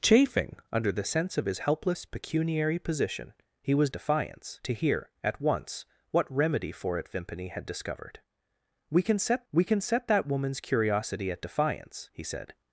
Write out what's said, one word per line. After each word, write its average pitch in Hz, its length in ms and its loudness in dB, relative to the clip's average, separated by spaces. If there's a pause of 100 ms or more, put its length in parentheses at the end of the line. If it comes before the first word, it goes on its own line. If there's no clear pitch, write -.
Chafing 233 560 4 (160)
under 113 180 2
the 98 120 -2
sense 170 340 -2
of 123 80 -2
his 95 140 -2
helpless - 460 -2
pecuniary 160 760 -2
position, - 540 -2 (280)
he 139 140 2
was 147 160 6
defiance - 720 -2
to 123 100 -4
hear, 117 380 0 (120)
at 107 180 -2
once, 135 440 -2 (260)
what 160 200 2
remedy 135 400 0
for 87 260 -2
it 80 120 -4
Vimpany 90 400 -8
had - 160 -8
discovered. - 560 -8 (680)
"We 185 140 4
can 208 160 2
set - 320 0
we 175 140 4
can 208 160 2
set - 260 -2
that 208 200 2
woman's 139 340 -2
curiosity 104 720 0
at 87 100 -4
defiance," - 720 -4
he - 100 -12
said. - 300 -8 (200)